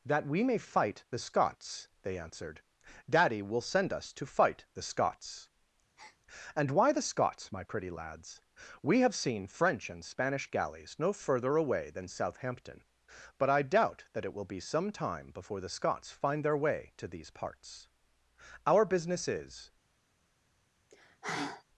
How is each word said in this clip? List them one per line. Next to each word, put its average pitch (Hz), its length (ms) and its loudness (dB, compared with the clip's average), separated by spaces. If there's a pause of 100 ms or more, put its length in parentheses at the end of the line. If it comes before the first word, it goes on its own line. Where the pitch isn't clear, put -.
"That 143 220 0
we 156 180 0
may 254 140 2
fight 135 540 0
the 117 80 -4
Scots," - 680 0 (140)
they 95 160 -4
answered. 82 460 -12 (440)
"Daddy 131 360 4
will 107 180 0
send 185 320 0
us - 200 -8
to - 120 -8
fight 135 480 2
the - 80 -12
Scots." - 720 -4 (1040)
"And 139 140 2
why 226 220 6
the 285 100 0
Scots, - 500 0
my 92 140 -8
pretty 92 260 -6
lads? 82 500 -12 (420)
We 214 180 6
have 247 140 4
seen 104 320 -2
French - 420 0
and 87 160 -12
Spanish 135 460 -4
galleys 80 480 -4
no 185 160 0
further 131 420 0
away 104 320 0
than 92 180 -8
Southampton, - 760 -6 (540)
but 135 100 4
I 143 140 4
doubt 143 500 2
that 101 140 -4
it 92 80 -6
will 101 100 -6
be 92 160 -8
some 190 320 -2
time 78 380 -6
before 98 300 -8
the 92 120 -8
Scots - 380 -2
find 147 340 -2
their 151 140 2
way 135 400 -2
to 101 100 -8
these 82 220 -12
parts." - 580 -12 (800)
"Our 190 180 8
business 175 440 0
is 73 420 -6 (2000)